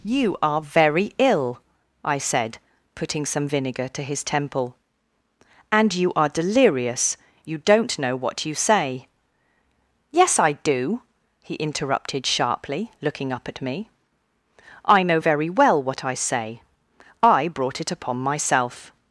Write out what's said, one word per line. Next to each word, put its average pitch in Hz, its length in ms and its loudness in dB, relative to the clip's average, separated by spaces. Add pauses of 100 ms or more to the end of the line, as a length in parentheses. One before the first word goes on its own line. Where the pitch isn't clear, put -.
"You 226 380 0
are 151 200 0
very 151 560 2
ill," 156 440 2 (420)
I 147 140 -2
said, 120 400 -2 (380)
putting 156 300 -6
some 147 220 -4
vinegar 131 440 -4
to - 140 -10
his 139 200 -8
temple; 139 540 -4 (960)
"and 214 200 4
you 180 220 0
are 151 140 2
delirious. 165 880 2 (260)
You 156 160 -8
don't 214 400 2
know 131 160 -2
what 127 300 -4
you 156 100 -6
say." 143 540 0 (1000)
"Yes, 349 280 2
I 160 140 2
do," 143 500 -2 (400)
he - 120 -12
interrupted 139 680 -4
sharply, 143 760 -4
looking 139 320 -4
up - 160 -8
at - 120 -14
me. 139 280 -8 (960)
"I 196 180 6
know 170 160 2
very 156 320 2
well 196 320 4
what 131 240 -6
I 131 80 -2
say. 117 480 -6 (600)
I 170 240 4
brought 135 340 -4
it 160 100 -6
upon 127 260 -6
myself. 135 760 -2 (180)